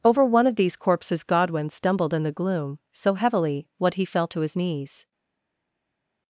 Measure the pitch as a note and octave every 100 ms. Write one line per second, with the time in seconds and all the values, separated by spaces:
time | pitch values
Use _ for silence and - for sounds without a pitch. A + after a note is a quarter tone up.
0 | A#3 A#3 C4 A#3 B3+ A3 F#3 - - F3
1 | - E3 - E3+ F3+ D#3+ D3+ - F#3 F#3+
2 | D#3+ D#3+ D#3 D3 F#3 F3+ C#3+ C#3+ _ -
3 | G3 G3 A#3 G#3+ D#3+ C#3+ - _ F3+ F#3
4 | F#3 F3+ E3 E3+ D#3 F3 F3+ D3 C#3 -
5 | - _ _ _ _ _ _ _ _ _
6 | _ _ _